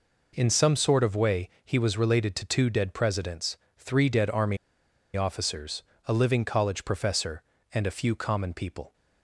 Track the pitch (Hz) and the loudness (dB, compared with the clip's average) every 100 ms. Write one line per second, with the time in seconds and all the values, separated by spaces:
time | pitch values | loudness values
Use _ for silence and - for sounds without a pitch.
0 | _ _ _ - 120 - 151 147 - 139 | _ _ _ 0 2 4 4 4 4 4
1 | 117 104 110 92 92 _ - 131 113 101 | 2 2 2 0 -4 _ -2 0 0 2
2 | 113 117 107 - - - 127 110 98 - | 2 2 0 -6 -4 0 2 2 -2 0
3 | 113 98 87 82 - - _ _ - 131 | -2 0 -6 -8 -8 -10 _ _ -2 2
4 | 139 117 104 107 104 98 _ _ _ _ | 2 2 0 0 0 -2 _ _ _ _
5 | _ 98 95 - - 80 76 - _ _ | _ -2 -2 -2 -6 -6 -10 -12 _ _
6 | - 113 123 123 113 113 104 95 - 101 | -2 2 2 2 0 0 0 -2 -6 -2
7 | 107 - 85 78 _ _ _ 117 98 - | -2 -2 -6 -10 _ _ _ -2 -2 -2
8 | 120 110 - 104 92 - 92 - 71 _ | -2 -2 -2 -2 -2 -6 -8 -8 -14 _
9 | _ _ | _ _